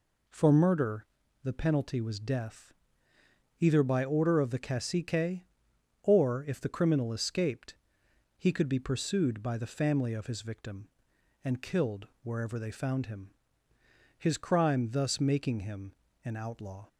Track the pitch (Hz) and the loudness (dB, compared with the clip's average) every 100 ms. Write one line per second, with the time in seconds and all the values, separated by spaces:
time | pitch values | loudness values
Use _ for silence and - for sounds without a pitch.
0 | _ _ _ - - 147 180 175 117 107 | _ _ _ 2 6 8 6 2 -2 -4
1 | - _ _ _ 131 127 160 151 135 127 | -12 _ _ _ -8 -2 0 0 0 -4
2 | 113 107 107 131 110 - - _ _ _ | -4 -6 -4 -4 -6 -14 -20 _ _ _
3 | _ _ _ _ _ _ 165 151 135 131 | _ _ _ _ _ _ 4 6 4 0
4 | 135 151 160 165 131 123 - 123 - 180 | 2 2 4 4 2 -2 -4 -4 -2 -4
5 | 165 165 170 185 _ _ _ _ _ _ | 0 -2 0 -6 _ _ _ _ _ _
6 | - 202 131 123 147 127 143 - 170 147 | 4 6 6 0 -4 -6 -6 0 2 2
7 | 117 113 - - 175 117 - - _ _ | 0 -4 -4 0 -2 -2 -14 -20 _ _
8 | _ _ _ _ 185 165 143 131 - 127 | _ _ _ _ 0 2 0 0 -2 -4
9 | - 202 147 110 120 117 117 - 151 143 | -2 0 0 0 -6 -6 -8 -2 0 2
10 | 120 110 107 107 110 110 - 98 98 _ | 0 -4 -6 -8 -8 -10 -10 -12 -16 _
11 | _ _ _ _ 135 127 - 190 127 101 | _ _ _ _ -4 -4 -2 0 0 -4
12 | 101 _ 117 117 113 117 110 - 135 131 | -14 _ -8 -4 -4 -4 -8 -6 -2 -2
13 | 113 101 98 _ _ _ _ _ _ _ | -4 -10 -14 _ _ _ _ _ _ _
14 | _ _ 170 147 - 175 160 135 117 131 | _ _ -2 -2 0 2 4 2 0 -2
15 | 139 - 139 139 139 113 98 101 98 _ | -2 0 0 2 0 -4 -6 -8 -12 _
16 | _ _ 123 110 113 117 101 95 107 | _ _ -8 -6 -8 -10 -12 -12 -16